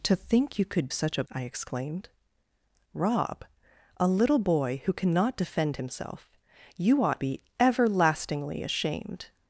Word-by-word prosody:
"To 195 - +4
think 240 +9 +1
you 200 - +2
could 170 -8 -2
such 155 +2 -2
a!" 135 - 0
I 130 - -6
exclaimed, 135 - -7 0.8
"Rob - - -1 0.5
a 180 - +3
little 240 +10 +4
boy 140 - 0
who 190 - +1
cannot 185 +8 +1
defend 160 -5 -1
himself. 130 0 -10 0.4
You 250 +8 +4
ought - - 0
be 135 -1 -4 0.2
everlastingly 180 - +3
ashamed!" - - -4
175 Hz, 135 wpm, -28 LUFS, 145-215 Hz, 0.8 s, To